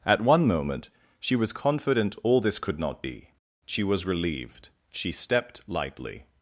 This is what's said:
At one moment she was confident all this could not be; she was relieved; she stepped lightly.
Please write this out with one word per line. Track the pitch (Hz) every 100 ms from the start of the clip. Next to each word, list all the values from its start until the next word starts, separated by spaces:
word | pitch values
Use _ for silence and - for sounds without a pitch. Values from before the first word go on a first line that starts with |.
At | - 104
one | 117 165 147
moment | 82 71 65 - _ _ _
she | -
was | 127 110
confident | - 143 147 143 120 104 -
all | 117 127
this | 107 -
could | - 78
not | 78 65
be; | 67 58 _ _ _ _
she | - -
was | 101 98 92
relieved; | 87 85 69 58 - - _ _
she | - -
stepped | - - 123 120 - -
lightly. | 87 71 65 60 52 - _